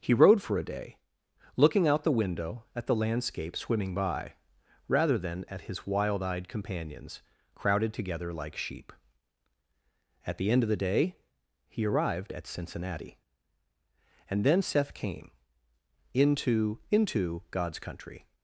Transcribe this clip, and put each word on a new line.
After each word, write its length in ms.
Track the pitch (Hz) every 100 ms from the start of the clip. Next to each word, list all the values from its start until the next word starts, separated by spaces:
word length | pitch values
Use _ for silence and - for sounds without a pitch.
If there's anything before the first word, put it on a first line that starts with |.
He 140 | -
rode 260 | 117 165 214
for 160 | - 95
a 80 |
day, 320 | 82 67 - - _ _ _ _ -
looking 320 | - 156 202 165
out 160 | 151
the 80 | 165
window 540 | 120 98 85 82 120 -
at 140 | 120 -
the 80 |
landscape 600 | 113 110 117 - - 80
swimming 380 | - - 110 95
by 400 | 92 95 67 - - _ _ _ _ -
rather 300 | 131 160 117
than 280 | 85 87 95
at 220 | 95 -
his 180 | 95 -
wild 360 | 98 104 101
eyed 260 | 92 90 90
companions, 720 | 110 98 90 80 64 64 - _ _ _
crowded 400 | - 101 101 110
together 400 | - 92 85 87
like 220 | 82 73
sheep. 360 | - - 67 - - _ _ _ _ _ _ _ _ _ _ _ _
At 140 | - 87
the 100 | 98
end 140 | 127
of 60 | 113
the 60 |
day 420 | 101 92 107 180 - _ _ _ _ _
he 180 | -
arrived 480 | 107 123 156 87 101
at 160 | 76 -
Cincinnati. 720 | - 85 85 92 78 67 - _ _ _ _ _ _ _ _ _ _ _
And 160 | 101 113
then 160 | 180
Seth 320 | - 147 143
came 380 | - 104 85 - _ _ _ _ _ _ _ _
into 680 | 127 143 143 - 113 107 107 -
into 540 | 208 220 110 90 85 -
God's 280 | 95 85 -
country. 500 | - 67 - - - _